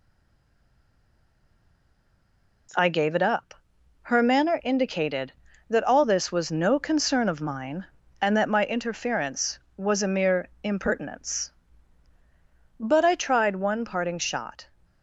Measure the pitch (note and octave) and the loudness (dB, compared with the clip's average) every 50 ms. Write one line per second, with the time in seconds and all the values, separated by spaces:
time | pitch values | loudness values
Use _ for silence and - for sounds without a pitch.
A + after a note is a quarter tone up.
0 | _ _ _ _ _ _ _ _ _ _ _ _ _ _ _ _ _ _ _ _ | _ _ _ _ _ _ _ _ _ _ _ _ _ _ _ _ _ _ _ _
1 | _ _ _ _ _ _ _ _ _ _ _ _ _ _ _ _ _ _ _ _ | _ _ _ _ _ _ _ _ _ _ _ _ _ _ _ _ _ _ _ _
2 | _ _ _ _ _ _ _ _ _ _ _ _ _ - - F#3 F3+ F3+ D#3+ E3+ | _ _ _ _ _ _ _ _ _ _ _ _ _ -4 0 2 2 2 2 2
3 | D3+ D#3 D#3+ E3+ F3+ G#3 A#3 - _ _ - - _ _ _ _ _ _ _ _ | 0 0 2 2 2 2 0 -2 _ _ -20 -20 _ _ _ _ _ _ _ _
4 | _ - A#3+ A#3+ A#3+ A#3+ B3+ C4+ D4 E4 E4+ C#4 - A#3+ C4 C4 C4 B3 - F3+ | _ 0 2 2 4 4 4 4 4 2 0 0 0 -2 0 0 0 0 0 -2
5 | D#3 D3+ C#3+ C3 C3+ B2+ - - - - - - _ _ G#3+ A3+ - - B3 C#4+ | -2 -2 -2 -4 -6 -8 -12 -20 -20 -20 -20 -20 _ _ 0 0 2 4 4 4
6 | D4+ A#3 G3 F3+ - - F3+ F3 D#3+ - E3 D#3 D#3+ - - - - - D#4+ D4 | 4 4 2 0 0 -2 -2 -4 -2 -2 -2 0 2 2 2 0 0 0 0 0
7 | - - C#4+ B3+ A#3 G3 E3 D3 D3+ D3+ C#3 C3+ C3 C3 D3 F3+ F#3+ - _ _ | 0 0 0 2 2 0 -2 -2 -4 -6 -6 -6 -8 -8 -10 -10 -10 -14 _ _
8 | _ _ _ - G3 G3+ G#3+ G#3+ G3 C#3+ G#3+ G#3 G#3 - A#3 A#3+ A#3 A#3 A3 - | _ _ _ -2 0 2 2 2 2 2 2 0 0 0 -2 -4 -4 -6 -8 -6
9 | - B3 A#3 F#3 C#3+ C3+ C3+ - - - - - _ _ _ - F#3+ G3+ G#3 F#3+ | -6 -4 -2 -2 -2 -4 -4 -6 -6 -6 -8 -12 _ _ _ -6 -2 -2 0 0
10 | G#3 F#3+ F#3+ F#3+ F#3+ F#3+ F#3 F3+ F3 - - _ - G#3 G3+ F#3 - A3 - - | 0 0 0 2 2 2 2 0 -2 -6 -18 _ -6 -4 -4 -2 -2 -2 -2 -2
11 | D3 - - - - - - - - - _ _ _ _ - - _ _ _ _ | -6 -12 -12 -12 -10 -8 -8 -8 -8 -10 _ _ _ _ -20 -20 _ _ _ _
12 | _ - _ _ _ _ _ _ _ _ _ _ _ _ _ - A3+ A3 D4+ D#4 | _ -20 _ _ _ _ _ _ _ _ _ _ _ _ _ -8 0 2 4 4
13 | E4 E4+ F4+ - - - C4 A#3 A3 G#3 F#3+ F#3 F#3+ G3+ G#3+ A3+ A#3 - - F3+ | 6 4 2 2 0 0 2 2 2 2 0 -2 -2 -2 -2 -2 -6 -4 -4 -4
14 | F3 F3 F3 E3+ - - - C3 A2+ - - - - _ _ _ _ _ _ _ | -2 -2 -4 -4 -6 -4 -4 -6 -8 -8 -14 -18 -20 _ _ _ _ _ _ _